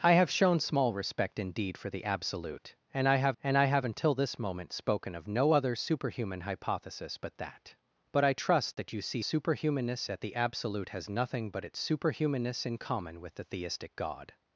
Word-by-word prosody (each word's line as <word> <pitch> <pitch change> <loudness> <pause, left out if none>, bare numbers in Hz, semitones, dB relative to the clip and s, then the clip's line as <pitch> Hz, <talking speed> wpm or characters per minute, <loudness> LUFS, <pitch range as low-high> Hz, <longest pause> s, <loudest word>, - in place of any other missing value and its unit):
I 170 0 +9
have 180 +1 +7
shown 180 -3 +6
small 140 -5 +3
respect 100 0 -2
indeed 95 0 -3
for - - -7
the - - -6
Absolute, - - -4 0.2
and 135 0 +2
I 135 0 +7
have 135 0 +2
and 135 0 +2
I 140 0 +8
have 135 -1 +3
until 135 +6 +2
this 135 -1 -1
moment 90 -6 -5
spoken 100 -4 -1
of 85 - -11
no 125 +9 +4
other 135 -5 +4
superhuman 115 - -2
hypothesis 95 +1 -5
but - - -9
that. - - -11 0.4
But 140 0 +5
I 140 - +6
trust - - +2
that - - -7
you 105 -3 -5
see 120 - -2
superhumanness 145 -4 0
that 100 -2 -5
the - - -7
Absolute 115 -4 -1
has 95 +2 -7
nothing 120 0 -2
but 95 0 -6
its - - -8
superhumanness 145 -5 0
in 115 -2 -3
common 85 -9 -5
with 90 0 -13
the - - -9
theistic 90 -2 -6
God. - - -6
125 Hz, 195 wpm, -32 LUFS, 100-140 Hz, 0.4 s, I